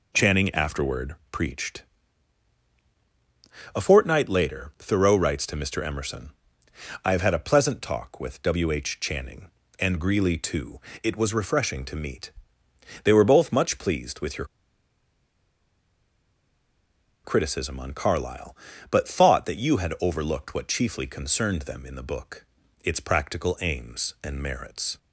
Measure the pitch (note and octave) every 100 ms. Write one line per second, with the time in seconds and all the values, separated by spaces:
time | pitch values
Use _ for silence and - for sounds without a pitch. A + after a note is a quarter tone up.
0 | _ - G#2 F#2+ G2 D#2+ D2+ - C#2 B1+
1 | C2 - _ - D#2+ B1+ - - - _
2 | _ _ _ _ _ _ _ _ _ _
3 | _ _ _ _ - - - - - G3+
4 | E3+ D#3 C3+ F#2 D2+ C#2+ D#2 _ - G2+
5 | G2 G#2 D#2+ D2 - D2 C#2+ - D2+ C#2
6 | C2+ - D2 _ _ _ _ - - -
7 | - F#2 F#2+ E2+ - C#3+ C#3+ A2 - B1
8 | A1+ - B1+ - F2 E2+ D#2+ D2+ - -
9 | - C#2+ B1 G1+ F#2+ _ _ - F#2+ F2
10 | F#2 G2+ F#2 E2 - E2 A#1+ B1 - -
11 | A2+ G2+ A2 A2 G2 D3 - C2+ C2 D#2
12 | D2 B1+ - - _ _ _ _ - -
13 | - G#2+ G#2 D3 D#3 A#2 E3 - G2+ C#2+
14 | A#1+ - D2 - C#2+ _ _ _ _ _
15 | _ _ _ _ _ _ _ _ _ _
16 | _ _ _ _ _ _ _ _ _ _
17 | _ _ - A2 D#2 - B1+ C2 C2 C#2+
18 | G#2+ D#2+ B1 B1 - - - - - -
19 | - - F3+ F2+ - E2 C#3 A#2+ E2+ D#2
20 | F2+ E2 D2+ D2 - - - - A#2+ -
21 | C2+ - C#2 - A2 F2 C#2 B1 C2 C2
22 | C2 C#2 - - _ _ _ _ - D#2+
23 | - E2 D2 D#2+ F2+ - F2 C2 A#1 A#1
24 | - - C#2 C#2 C#2+ B1 A1+ - - -
25 | _